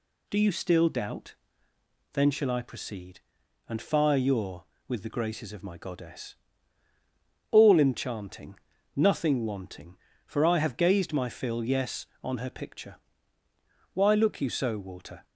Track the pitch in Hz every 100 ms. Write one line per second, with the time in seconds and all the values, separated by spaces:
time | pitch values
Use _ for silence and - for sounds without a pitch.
0 | _ _ _ 208 214 - - 165 165 127
1 | 104 131 - - _ _ _ _ _ _
2 | _ - 143 139 131 123 - 107 - 98
3 | 90 - _ _ _ _ - 165 - 151
4 | 151 139 131 127 98 90 _ _ _ 120
5 | 104 - 110 107 98 98 92 87 95 87
6 | 82 - - - _ _ _ _ _ _
7 | _ _ _ _ _ 220 220 175 139 120
8 | 131 113 101 - 76 98 _ _ _ 135
9 | 185 - 160 131 110 101 92 - 82 87
10 | _ _ _ 143 160 175 147 117 175 202
11 | - 147 123 - 123 117 117 131 127 -
12 | - _ 135 127 127 - - - 101 95
13 | _ _ _ _ _ _ _ _ _ -
14 | 202 214 214 - 131 - 127 107 95 90
15 | - 85 _